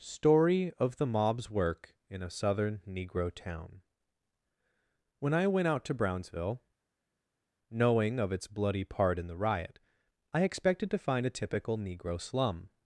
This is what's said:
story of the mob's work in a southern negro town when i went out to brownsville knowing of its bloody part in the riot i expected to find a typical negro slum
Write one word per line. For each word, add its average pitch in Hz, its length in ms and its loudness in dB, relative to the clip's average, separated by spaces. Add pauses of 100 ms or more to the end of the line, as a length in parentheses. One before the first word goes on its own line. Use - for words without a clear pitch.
story 165 760 4
of 127 180 0
the 151 80 0
mob's 113 460 0
work 90 440 -2 (140)
in 95 140 -8
a 87 60 -8
southern 104 600 -2
negro 92 420 -4
town 87 500 -12 (1400)
when 143 120 0
i 170 140 2
went 190 220 2
out 151 180 0
to 151 80 -4
brownsville 92 720 -2 (1080)
knowing 113 480 2
of 98 140 0
its 92 160 -4
bloody 101 360 -2
part 92 340 2
in 87 100 -8
the 85 80 -10
riot 98 440 -4 (520)
i 165 120 2
expected 185 480 0
to 202 80 -2
find 127 260 0
a 127 60 0
typical 110 460 -4
negro 87 440 -6
slum 101 480 -4 (160)